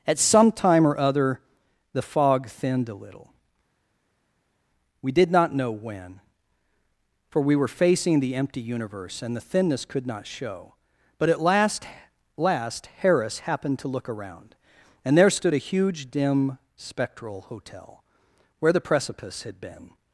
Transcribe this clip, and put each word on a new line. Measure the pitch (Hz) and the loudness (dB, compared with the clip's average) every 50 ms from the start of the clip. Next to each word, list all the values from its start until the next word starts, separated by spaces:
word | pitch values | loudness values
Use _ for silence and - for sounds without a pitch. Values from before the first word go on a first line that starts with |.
| _ | _
At | - 156 | -2 0
some | - - - - 214 226 226 | 0 2 6 8 8 8 8
time | 214 - - 185 165 165 160 | 4 4 4 4 6 6 6
or | 147 143 | 4 2
other | - 139 139 135 143 135 131 131 - _ _ _ _ _ _ _ _ _ _ - | 2 0 0 2 2 0 0 0 -4 _ _ _ _ _ _ _ _ _ _ -8
the | 131 | -8
fog | - - - 156 147 139 135 131 127 | -8 -2 -2 2 4 4 2 2 -2
thinned | 107 - - - 131 131 127 123 117 | -8 -10 -6 -4 -2 -2 -2 -4 -6
a | 104 | -8
little; | 98 104 101 - - - _ _ _ _ _ _ _ _ _ _ _ _ _ _ _ _ _ _ _ _ _ _ _ _ _ _ _ _ _ _ _ _ _ _ _ | -14 -16 -20 -20 -20 -20 _ _ _ _ _ _ _ _ _ _ _ _ _ _ _ _ _ _ _ _ _ _ _ _ _ _ _ _ _ _ _ _ _ _ _
we | - 135 | -8 0
did | 131 170 185 170 | 2 2 2 4
not | 180 175 170 - 135 | 4 2 2 2 0
know | 135 131 120 | -2 -2 -2
when, | 110 104 110 117 104 95 90 90 95 98 _ _ _ _ _ _ _ _ _ _ _ _ _ _ _ _ _ _ _ _ _ _ | -6 -8 -10 -12 -12 -12 -14 -16 -20 -20 _ _ _ _ _ _ _ _ _ _ _ _ _ _ _ _ _ _ _ _ _ _
for | - 160 | -2 0
we | 139 143 147 | 2 2 2
were | 143 139 123 | 2 0 -2
facing | - - 180 175 180 175 - 180 160 147 | 0 0 2 2 2 2 2 2 2 2
the | 135 127 131 | 2 0 -2
empty | 127 139 135 - 135 | -4 -4 -4 -6 -10
universe | 117 113 120 117 113 104 104 98 92 87 - - 127 | -8 -6 -6 -6 -6 -8 -10 -14 -14 -12 -14 -12 -10
and | 117 120 | -8 -8
the | 113 | -8
thinness | - - - 185 185 175 139 120 - | -8 -2 0 0 2 2 0 -2 -6
could | - - 139 127 | -6 -8 -6 -6
not | 127 113 104 - | -6 -10 -10 -12
show; | - - - 139 113 98 87 90 - _ _ _ _ _ _ _ _ _ | -16 -12 -10 -10 -10 -10 -12 -16 -20 _ _ _ _ _ _ _ _ _
but | _ 156 165 | _ 0 2
at | 165 147 | 2 2
last | 160 175 190 208 214 214 - - - - - - - _ _ _ _ _ _ | 2 2 4 4 2 0 -2 -6 -14 -16 -20 -20 -20 _ _ _ _ _ _
last | - 156 185 175 131 117 117 - - - - _ | -2 -2 -2 0 -2 -4 -8 -10 -12 -16 -18 _
Harris | - - 190 175 135 107 110 - - | 0 2 4 4 4 0 -4 -8 -8
happened | - - 156 - - 147 135 - | -4 -4 -4 -4 -2 -4 -4 -4
to | - | -4
look | 139 131 127 _ - | -6 -6 -6 _ -8
around, | 113 104 101 95 85 - - _ _ _ _ _ _ _ _ _ _ _ _ | -10 -10 -10 -14 -16 -20 -20 _ _ _ _ _ _ _ _ _ _ _ _
and | 127 143 | 4 6
there | 165 190 202 | 8 8 6
stood | - - - 180 151 | 4 2 0 0 0
a | 135 - | 0 -2
huge, | - 190 190 190 190 180 156 139 123 | -2 -2 0 0 0 -2 -6 -14 -8
dim, | - 147 143 139 139 139 135 135 131 - _ _ _ | -4 -2 0 0 0 0 0 -2 -4 -10 _ _ _
spectral | _ - - - - 127 - _ - 120 110 101 95 | _ -20 -14 -6 -6 -6 -6 _ -14 -14 -14 -14 -14
hotel | - - 120 104 _ - - 92 - - - _ _ _ _ _ _ _ _ _ _ _ _ | -14 -14 -16 -16 _ -18 -20 -20 -20 -20 -20 _ _ _ _ _ _ _ _ _ _ _ _
where | _ - 160 | _ 0 2
the | 175 175 | 2 2
precipice | - - 160 143 - - 104 - - 98 - - | 0 0 0 0 0 -4 -12 -14 -14 -14 -14 -14
had | - 113 98 _ | -14 -16 -16 _
been. | - 92 87 - - 90 _ _ _ _ | -16 -18 -16 -18 -20 -20 _ _ _ _